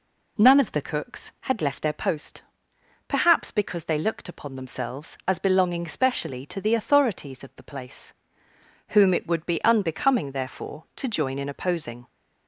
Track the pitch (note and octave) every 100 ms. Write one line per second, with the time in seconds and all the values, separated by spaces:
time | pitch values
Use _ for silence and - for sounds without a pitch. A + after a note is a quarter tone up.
0 | _ _ _ - A3+ C#4 A#3 D3 - D3+
1 | - - - _ - A#3+ D3 - D3+ -
2 | G3+ D#3 - - _ _ _ _ _ _
3 | _ C4+ F4 D#4 - - G3 E3+ - D#3
4 | F#3 - - - C#3+ C3 C3 - A#2+ C3
5 | D#3 - - F3+ G3 F#3+ F3+ F3 E3+ -
6 | C4 - D#3 B2+ C#3 G3 G3 A3+ - C#4+
7 | C4+ - C#3+ C3 C3+ - - C#3 B2+ -
8 | - _ _ _ _ _ _ _ _ G#3
9 | F#3+ F#3 - E3 - E3+ A3 A3+ F3+ -
10 | C4+ B3 C#3+ C3+ B2+ - G2+ D#3 _ -
11 | B3+ F#3+ C3+ C3+ C#3 - F#3 E3+ - A#2+
12 | B2 _ _ _